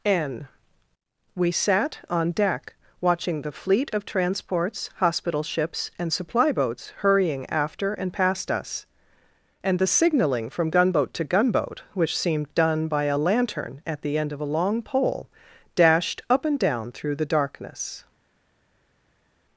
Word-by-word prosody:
(N). 155 - 0 0.9
We 175 -1 +2
sat 200 - +2
on 170 -1 +1
deck... 200 +1 -1 0.3
watching 175 -3 0
the 150 - -5
fleet 200 - 0
of 210 -1 -1
transports, 185 0 -2
hospital 170 -4 +1
ships, 155 0 -3
and 170 -2 -3
supply 235 - +2
boats - - -2
hurrying 190 -9 +3
after 160 +7 -1
and 185 -3 -4
past 185 0 0
us, - - -3 0.8
and 190 -2 +2
the 190 - +3
signaling 185 - +3
from 165 -2 -2
gunboat 180 -5 +3
to 165 - -2
gunboat, 205 - +1
which 170 -5 +1
seemed 155 -4 -1
done 160 -1 +2
by 150 -2 0
a 145 0 +1
lantern 165 - 0
at 155 -3 -5
the 145 0 -1
end 155 -1 -2
of 145 - -7
a 150 0 -3
long 200 +8 +1
pole, 265 +3 -1 0.5
dashed 165 -1 +5
up 265 +4 +3
and 300 -2 +2
down 120 - -1
through 145 -1 -4
the 155 0 -1
darkness. 145 -2 -3
175 Hz, 145 wpm, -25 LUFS, 150-195 Hz, 0.9 s, dashed